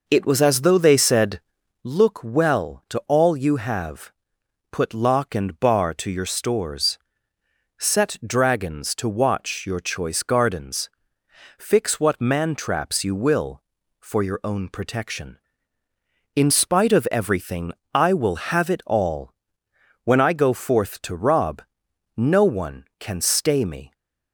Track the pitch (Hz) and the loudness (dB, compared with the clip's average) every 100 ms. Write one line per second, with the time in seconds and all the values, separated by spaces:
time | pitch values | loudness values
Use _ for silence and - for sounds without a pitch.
0 | _ 151 - 131 147 127 160 185 165 139 | _ 2 2 4 4 4 4 6 6 6
1 | - 120 107 95 _ _ _ _ 120 156 | 4 4 2 -2 _ _ _ _ -8 2
2 | 220 - 117 127 165 123 78 69 _ 117 | 2 2 -2 0 2 2 -2 -10 _ -8
3 | - 147 170 147 143 147 117 104 82 71 | 0 2 4 2 0 -2 -2 -4 -6 -12
4 | - _ _ _ _ _ _ - 131 113 | -20 _ _ _ _ _ _ -4 -4 0
5 | 120 131 139 110 98 85 127 110 87 82 | 0 0 -2 -4 -4 0 2 2 0 -4
6 | 101 92 92 - 123 120 82 71 - - | -8 -6 -6 -6 -4 -4 -6 -4 -4 -4
7 | _ _ _ _ _ _ _ _ - 208 | _ _ _ _ _ _ _ _ -2 0
8 | 208 - 107 120 131 120 92 76 69 - | -2 -4 -4 0 2 0 -4 -6 -8 -4
9 | 117 101 131 104 - - 95 90 - - | -4 0 0 0 -6 -10 -6 -6 -6 -6
10 | 85 80 - 123 120 87 67 - - _ | -4 -4 0 2 2 -2 -8 -10 -10 _
11 | _ _ _ _ - _ - 214 - - | _ _ _ _ -20 _ 0 0 0 0
12 | 151 - 120 139 160 147 - 82 76 - | 0 0 0 0 -2 -4 -4 -4 -4 -4
13 | 98 95 131 139 69 67 _ _ _ _ | -4 -2 0 0 -2 -10 _ _ _ _
14 | - 110 95 98 107 101 90 - 95 117 | -4 -2 -2 -4 -4 -4 -6 -10 -8 -8
15 | 107 - 69 64 _ _ _ _ _ _ | -8 -10 -12 -18 _ _ _ _ _ _
16 | _ _ _ - 143 - - 180 220 202 | _ _ _ 0 2 2 2 2 4 2
17 | - 117 104 95 - 90 85 - _ 139 | 2 -4 0 -2 -2 -8 -8 -12 _ 0
18 | 170 190 110 82 - 170 170 175 - 110 | 2 2 0 -2 -2 -2 0 -4 0 0
19 | 90 76 67 _ _ _ _ _ _ _ | 0 -4 -10 _ _ _ _ _ _ _
20 | - 127 143 143 135 120 - 120 98 - | 2 4 4 4 0 0 0 0 0 -8
21 | - 85 113 156 82 71 _ _ _ _ | -12 -4 0 2 0 -6 _ _ _ _
22 | _ - 127 190 208 101 80 67 _ _ | _ -4 2 4 2 0 -6 -10 _ _
23 | - 90 - - 160 143 98 69 69 _ | -8 -4 -2 0 0 0 -2 -6 -16 _
24 | _ _ _ | _ _ _